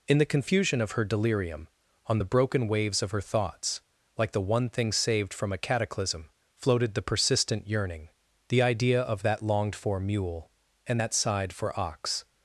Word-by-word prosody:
In 140 - +6
the 150 - +6
confusion 150 0 +2
of 110 - -1
her 115 - 0
delirium, 100 -7 -1 0.4
on 115 -1 +2
the 105 - 0
broken 125 +4 +2
waves 105 0 +1
of 105 - -4
her 105 -2 -2
thoughts, 90 - -2 0.4
like - - 0
the 105 - -1
one 115 +5 +1
thing 115 -2 -1
saved 105 -1 +2
from 105 - -4
a - - -3
cataclysm, 95 -8 -2 0.3
floated 120 -3 +2
the - - 0
persistent 105 -2 +2
yearning, 90 -7 -4 0.4
the 125 +1 +4
idea 125 +1 +4
of 110 -5 -3
that 110 -1 0
longed 105 -2 0
for 100 -1 -3
mule 95 -5 -4 0.4
and 120 -2 0
that 110 0 -1
sighed 100 -4 +1
for - - -5
ox. - - -3
110 Hz, 180 wpm, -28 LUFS, 100-120 Hz, 0.4 s, In